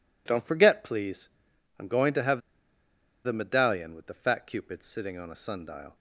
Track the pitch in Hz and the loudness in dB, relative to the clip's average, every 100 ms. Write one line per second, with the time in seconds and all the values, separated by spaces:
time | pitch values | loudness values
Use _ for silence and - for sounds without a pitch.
0 | _ _ - 120 - 160 202 - - 113 | _ _ -2 -2 -2 8 8 8 -4 -6
1 | 101 92 - _ _ _ _ _ 98 120 | -4 -10 -16 _ _ _ _ _ -4 2
2 | 143 143 127 131 _ _ _ _ _ _ | 2 2 0 -2 _ _ _ _ _ _
3 | _ _ 123 110 101 131 127 95 82 82 | _ _ -4 -4 0 2 2 2 -6 -14
4 | - - - 117 - 107 - 90 - - | -16 -4 -2 -2 -4 -10 -8 -14 -10 -10
5 | 98 90 87 80 - 98 82 73 67 _ | -8 -10 -12 -12 -10 -10 -10 -14 -16 _